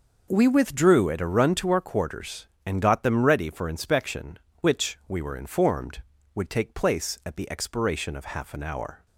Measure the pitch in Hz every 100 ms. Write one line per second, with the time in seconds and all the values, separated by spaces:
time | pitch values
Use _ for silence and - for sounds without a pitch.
0 | _ _ _ 190 247 277 269 135 170 156
1 | 87 82 85 101 139 180 185 180 - 110
2 | 80 - - - - _ - 95 104 110
3 | 123 117 127 147 80 - 85 80 - 143
4 | - - 71 87 _ _ 170 135 - -
5 | _ 95 71 67 69 - 180 76 62 -
6 | - _ _ - 98 117 107 - 185 87
7 | - - - 90 - - - 117 113 78
8 | - 71 - 78 69 71 76 69 55 -
9 | _